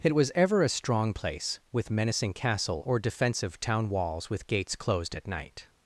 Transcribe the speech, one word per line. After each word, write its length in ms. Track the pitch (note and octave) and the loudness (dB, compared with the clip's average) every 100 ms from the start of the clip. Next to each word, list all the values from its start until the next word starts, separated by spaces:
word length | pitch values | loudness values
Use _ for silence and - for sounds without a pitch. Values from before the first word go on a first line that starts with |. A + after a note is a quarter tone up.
It 120 | E3 | 4
was 160 | D3+ C3+ | 4 4
ever 300 | - F#3 G#3 | 4 4 4
a 60 | C#3+ | 4
strong 440 | - - A2+ A2 | 2 0 2 2
place, 460 | G2 F2+ D2+ - - _ | 0 -4 -4 -8 -8 _
with 200 | A#2+ - | -4 0
menacing 420 | G#2+ A2+ - G#2 | 0 0 0 -2
castle 480 | - B2 G#2 - E2 - | -2 0 0 -2 -2 0
or 100 | A#2+ | 0
defensive 600 | A2 - B2 A#2 F#2+ - | 0 0 0 0 -6 -4
town 280 | - A2 A2 | -2 0 0
walls 440 | G2 F2 D#2+ - | 0 0 -4 -4
with 160 | G#2 - | -6 -2
gates 280 | G#2 F#2 | -2 -2
closed 380 | - - F#2 E2+ | -4 0 0 -2
at 140 | D#2+ - | -8 -6
night. 400 | E2+ B1+ - - _ | -8 -8 -16 -20 _